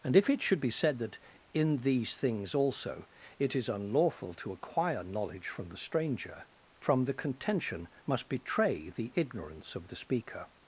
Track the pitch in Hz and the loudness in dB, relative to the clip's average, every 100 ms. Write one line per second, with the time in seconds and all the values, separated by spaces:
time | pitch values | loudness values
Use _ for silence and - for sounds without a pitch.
0 | 131 156 202 277 - 175 135 - 160 131 | 8 6 6 2 2 2 2 2 0 0
1 | 110 - - - - 160 156 143 127 127 | -4 -6 -18 -20 -4 2 2 4 4 2
2 | 110 - 131 110 95 143 139 - - - | 0 0 0 0 0 2 2 0 -6 -8
3 | - - - - 135 135 120 104 101 123 | -12 -20 -20 -2 0 2 0 -2 2 4
4 | 170 - 92 85 107 95 - - 175 117 | 4 0 -10 -8 -8 -8 -4 -2 0 -2
5 | 90 104 95 92 - - 90 - - 160 | -4 -2 -4 -6 -8 -8 -10 -10 -2 -2
6 | 160 123 - - - - - _ - 131 | 0 -2 -4 -12 -16 -20 -20 _ 2 4
7 | 127 135 147 127 - 202 - 87 85 - | 4 0 -4 -2 0 0 -2 -6 -8 -8
8 | - 131 - 131 - - 214 90 78 - | 0 0 0 -4 -2 2 2 0 -6 -6
9 | 120 - 143 110 78 80 - 92 87 - | -2 0 -2 -4 -8 -10 -8 -10 -8 -12
10 | - 127 - 92 82 - | -2 -2 -2 -12 -14 -18